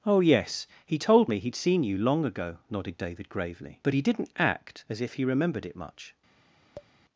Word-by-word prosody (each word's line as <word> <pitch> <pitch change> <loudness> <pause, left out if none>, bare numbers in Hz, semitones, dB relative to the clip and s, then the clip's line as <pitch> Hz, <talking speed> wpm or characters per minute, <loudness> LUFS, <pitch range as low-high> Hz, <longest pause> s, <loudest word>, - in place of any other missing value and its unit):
"Oh, 205 -2 +5
yes, 145 - +4 0.2
he 155 - -2
told 220 +8 +6
me 100 - -1
he'd 120 +3 -6
seen 180 -1 +2
you 100 -2 -2
long 135 +10 +2
ago," 85 -8 -7
nodded 95 -4 -7
David 85 +3 -9
gravely; 85 -6 -8
"but 140 - +2
he 140 - +2
didn't 240 -1 -1
act - - -1
as 110 - -7
if 125 - -5
he 135 - -2
remembered 135 - 0
it 90 - -13
much." 80 -6 -15
125 Hz, 195 wpm, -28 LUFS, -, 0.2 s, told